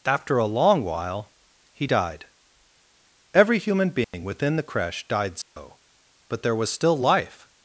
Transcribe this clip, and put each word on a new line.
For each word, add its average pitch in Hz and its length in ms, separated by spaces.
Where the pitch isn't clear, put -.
After 135 340
a 110 80
long 139 360
while, 90 500
he - 140
died. 92 440
Every 214 240
human 190 320
being 92 360
within 143 340
the 156 60
Creche - 460
died 101 300
so, - 400
but 117 140
there 117 140
was 110 140
still 165 280
life. 127 500